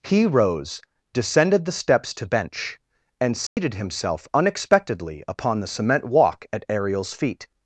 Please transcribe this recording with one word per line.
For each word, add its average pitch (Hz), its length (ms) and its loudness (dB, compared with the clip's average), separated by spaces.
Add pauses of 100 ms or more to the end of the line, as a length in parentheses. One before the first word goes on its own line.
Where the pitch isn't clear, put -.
He 208 220 4
rose, 98 560 2 (320)
descended 165 520 4
the 180 60 -4
steps - 440 0
to 117 100 -8
bench, - 540 -4 (400)
and 120 180 0
seated 160 380 -6
himself 92 580 -6
unexpectedly 131 920 0
upon 110 320 -2
the 95 80 -4
cement 123 380 -2
walk 123 460 2
at - 180 -6
Ariel's 98 440 -2
feet. - 340 -6 (180)